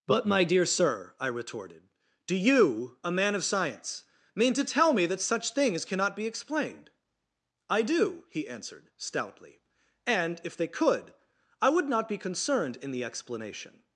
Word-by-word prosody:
"But, -, -, +3 dB
my 195 Hz, -2 st, +5 dB
dear 180 Hz, +1 st, +4 dB
sir," 175 Hz, +1 st, +1 dB
I 130 Hz, -, -2 dB
retorted, 95 Hz, -8 st, -8 dB, 0.4 s
"do 180 Hz, -, 0 dB
you, 185 Hz, -, +4 dB
a 175 Hz, -, -2 dB
man 200 Hz, +3 st, +2 dB
of -, -, -2 dB
science, -, -, -2 dB, 0.3 s
mean 245 Hz, +3 st, +4 dB
to 280 Hz, -, +1 dB
tell 315 Hz, +4 st, +4 dB
me 185 Hz, -6 st, +4 dB
that 190 Hz, +2 st, -3 dB
such 230 Hz, +3 st, 0 dB
things 245 Hz, -, +1 dB
cannot 195 Hz, +1 st, -1 dB
be 210 Hz, +2 st, -5 dB
explained?" 285 Hz, +7 st, -5 dB, 0.8 s
"I 210 Hz, -, +4 dB
do," 350 Hz, -, 0 dB
he 310 Hz, -, -6 dB
answered, -, -, -12 dB
stoutly. -, -, -7 dB, 0.4 s
"And, 170 Hz, -8 st, +1 dB
if 170 Hz, -, -9 dB
they 165 Hz, -, -1 dB
could, -, -, 0 dB, 0.5 s
I -, -, +6 dB
would 335 Hz, +2 st, +2 dB
not 225 Hz, -4 st, 0 dB
be 205 Hz, -, -3 dB
concerned 185 Hz, -, -2 dB
in 140 Hz, -, -8 dB
the 125 Hz, -1 st, -4 dB
explanation." 115 Hz, -3 st, -10 dB
195 Hz, 170 wpm, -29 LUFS, 170-250 Hz, 0.8 s, I